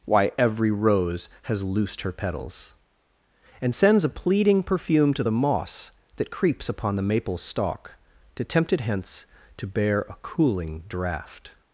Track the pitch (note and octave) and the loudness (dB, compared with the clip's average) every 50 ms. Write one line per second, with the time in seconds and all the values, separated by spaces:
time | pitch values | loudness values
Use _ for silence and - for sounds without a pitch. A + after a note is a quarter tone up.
0 | _ - G#2+ G#2 G2+ - - - B2+ A2+ A2 A2+ A2+ A2 G#2+ G2+ G#2+ A2 G#2 G2 | _ 2 4 4 4 2 2 2 2 2 2 2 0 0 2 2 4 4 4 4
1 | F2+ F2 F2 F2 - - - - - - A2+ G2+ G2 F#2+ F#2+ G#2+ G#2 F#2+ - - | 2 0 -2 -4 -8 -12 -18 -14 -6 -4 -4 -2 -2 -2 0 -2 -2 -2 -4 -6
2 | - F#2+ F2 - - F#2 D#2+ C#2+ - - - - - - - _ _ _ _ _ | -8 -8 -6 -4 -4 -4 -4 -6 -8 -10 -12 -14 -18 -18 -20 _ _ _ _ _
3 | _ _ _ _ _ _ _ _ _ - - - B2+ B2 A#2+ - G3 G3+ A3 G#3+ | _ _ _ _ _ _ _ _ _ -20 -12 -4 -2 -2 2 4 4 6 6 6
4 | E3 C3+ - - - F3 F#3+ G3+ G#3 G3+ G3+ G3 F#3 - F#3+ F3 - - D#3+ D3+ | 4 2 -2 -2 0 2 2 4 4 4 4 2 2 0 -4 -4 0 2 4 4
5 | D3 C#3+ C#3 - A#2 A2+ A2 A#2 C#3 C#3+ C3 E2+ - - - - - - _ _ | 4 4 2 2 0 0 0 2 2 2 0 0 -2 -6 -12 -14 -16 -18 _ _
6 | _ _ _ - - - - - - F3 C#3 - - - - - - G#2 G2+ G2 | _ _ _ -6 -6 -6 -2 0 0 0 0 0 -4 -6 -6 -2 -2 -2 0 0
7 | G2 G2+ G#2+ A#2 - G2 F#2 E2+ - - - - G#2 E2+ - - _ - - _ | 0 0 0 0 0 -2 -6 -4 -6 -6 -4 -2 -2 -2 -4 -6 _ -20 -20 _
8 | _ _ _ - _ - _ - A#2+ - - E3 D#3+ - - - A2 A2+ G#2 F#2+ | _ _ _ -20 _ -16 _ -8 -8 0 0 0 2 2 0 -2 0 -2 -2 -2
9 | F#2 - - - - _ _ - - - - - - G2 - A2 G#2 G#2 G#2 G2+ | -4 -6 -12 -12 -14 _ _ -20 -20 -20 -12 -12 -10 -4 -2 0 2 2 2 0
10 | - - - - - - - - D#3+ C3+ G2+ F2+ E2 D#2+ D#2 E2 E2 G2 - F2+ | -2 -4 -14 -16 -14 -8 -2 0 2 2 2 -2 -4 -6 -8 -10 -10 -8 -6 -4
11 | F2+ F2+ E2 D2 - - - - _ - - _ _ _ | -4 -4 -4 -6 -8 -14 -20 -20 _ -20 -20 _ _ _